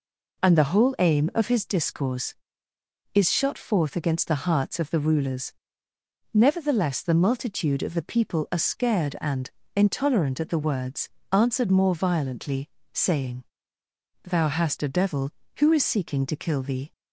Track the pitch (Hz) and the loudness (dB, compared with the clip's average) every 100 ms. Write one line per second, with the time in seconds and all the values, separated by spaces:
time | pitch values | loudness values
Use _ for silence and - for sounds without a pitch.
0 | _ _ _ _ 185 160 143 190 254 - | _ _ _ _ 4 6 4 2 2 2
1 | 175 147 151 - 214 240 - 185 - - | 2 2 2 -2 0 -2 0 -4 -4 -4
2 | 135 127 - - _ _ _ _ _ _ | -4 -4 -8 -12 _ _ _ _ _ _
3 | _ 208 190 - 277 - - 196 156 175 | _ 0 2 0 -2 -4 -2 0 0 -2
4 | 165 160 - 143 175 156 135 - 156 160 | -2 -2 -2 -2 0 0 -2 -4 -2 0
5 | 151 156 139 131 - _ _ _ _ _ | 0 0 0 -4 -8 _ _ _ _ _
6 | _ _ _ 208 247 320 285 240 151 135 | _ _ _ 4 4 2 -2 0 0 -2
7 | - 165 185 247 226 - 156 139 156 170 | 0 2 2 0 -6 -4 -2 -2 -2 -4
8 | - 240 220 160 - 180 - - 240 208 | -2 -2 0 -2 -2 -4 -4 -4 -2 0
9 | 147 - 151 131 127 _ _ - 202 - | -2 -4 -4 -4 -6 _ _ 0 0 2
10 | 285 240 143 131 160 160 151 135 127 - | 0 0 0 -2 -2 -2 -2 -2 -4 -8
11 | - - _ 196 233 - 214 190 190 170 | -12 -14 _ 2 2 0 2 4 2 0
12 | 185 170 135 127 - 135 139 _ _ - | 0 0 -2 -4 -4 -6 -6 _ _ -4
13 | - 151 127 123 - _ _ _ _ _ | -2 0 -2 -8 -14 _ _ _ _ _
14 | _ _ - 175 156 151 165 - 143 175 | _ _ -4 0 0 0 -2 -2 -2 0
15 | 190 139 135 _ - - 302 320 - 220 | 0 -2 -4 _ -20 0 2 2 0 -2
16 | 170 139 135 147 - 143 131 131 139 _ | -2 -2 -2 -4 -2 -2 -2 -6 -6 _
17 | _ | _